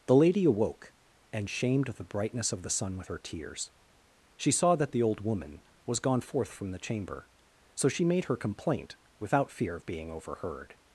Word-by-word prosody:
The 125 - +8
lady 175 +8 +8
awoke, - - +2 0.4
and 105 -3 -4
shamed 130 +5 +2
the 110 -4 -8
brightness 110 +4 -1
of 90 - -6
the - - -8
sun 95 -3 0
with 90 - -11
her - - -7
tears. - - -8 0.7
She 145 - +3
saw 175 +4 +7
that 150 -4 0
the 120 -1 +2
old 110 -2 +2
woman 95 -9 -4 0.2
was 120 -2 0
gone 130 -1 +2
forth - - -2
from 100 -1 -8
the 90 - -9
chamber, 105 -6 -6 0.5
so 140 - +4
she 175 +6 +1
made 175 +1 +3
her 130 - 0
complaint 110 -1 -3 0.2
without - - +2
fear - - -3
of - - -13
being 80 0 -7
overheard. 80 - -9
115 Hz, 190 wpm, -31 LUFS, 100-135 Hz, 0.7 s, The